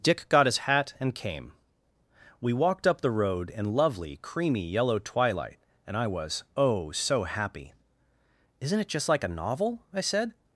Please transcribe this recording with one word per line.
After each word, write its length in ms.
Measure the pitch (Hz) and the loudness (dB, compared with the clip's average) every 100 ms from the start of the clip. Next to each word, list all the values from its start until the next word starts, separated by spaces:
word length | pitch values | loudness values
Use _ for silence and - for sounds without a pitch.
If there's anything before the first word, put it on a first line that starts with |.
Dick 240 | 156 170 - | 2 2 4
got 180 | 147 131 | 6 6
his 120 | - | 2
hat 340 | - 139 139 - | 2 2 0 -4
and 140 | 131 | -4
came. 400 | - 104 76 62 - _ _ _ _ _ _ - - | -4 -8 -8 -12 -20 _ _ _ _ _ _ -20 -4
We 140 | 120 | -2
walked 340 | 120 170 190 185 | 2 0 2 2
up 140 | 160 | 2
the 100 | 131 | 0
road 380 | 110 101 90 90 | 2 2 0 -4
in 240 | 110 104 | -4 -2
lovely 440 | 117 156 101 80 69 | 2 0 0 -10 -10
creamy 480 | - 165 170 117 85 | -8 -2 0 0 0
yellow 300 | 98 123 107 | 0 0 0
twilight 600 | - 123 123 92 60 - _ _ | -2 0 2 0 -6 -12 _ _
and 100 | - | -8
I 120 | 104 117 | -4 -2
was, 360 | 90 78 - - - | -4 -6 -8 -6 2
oh, 340 | 139 104 78 | 2 2 -2
so 320 | 73 - 135 | -6 -2 -2
happy. 500 | 90 107 101 76 71 _ _ _ _ _ _ _ _ _ | -2 -4 -6 -8 -18 _ _ _ _ _ _ _ _ _
"Isn't 200 | 135 214 | -2 -2
it 80 | 208 | -2
just 220 | 156 - | -4 0
like 140 | 151 | 0
a 40 | 95 | 0
novel?" 560 | 82 90 131 220 233 _ | -4 -4 0 -2 -4 _
I 80 | 196 | -6
said. 320 | - 202 226 _ _ | -2 -2 -2 _ _